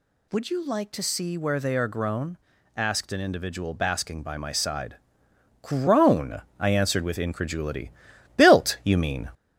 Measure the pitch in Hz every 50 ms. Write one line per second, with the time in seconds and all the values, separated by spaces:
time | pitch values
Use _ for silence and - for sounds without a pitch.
0 | _ _ _ _ _ _ - 220 233 - 359 359 330 285 233 214 208 208 - -
1 | 190 - - - 175 175 175 170 156 151 143 143 131 135 131 127 123 113 107 110
2 | 110 107 107 117 139 165 175 - _ _ _ _ _ _ _ 113 110 107 107 -
3 | - - 101 95 95 95 92 87 90 92 82 92 90 82 80 - 98 92 90 -
4 | - - 82 78 78 78 76 76 73 73 69 - - 85 73 71 65 - - -
5 | _ _ _ _ _ _ _ _ _ _ _ _ - - 147 135 131 165 214 294
6 | 330 285 127 80 69 64 57 - - _ _ - - 101 101 101 98 - - 95
7 | 85 87 85 90 87 87 85 - 90 78 82 80 76 76 71 67 58 - - -
8 | - - - - - _ _ - 285 359 330 - - - - - - 101 196 90
9 | 82 73 67 64 57 - - _ _ _ _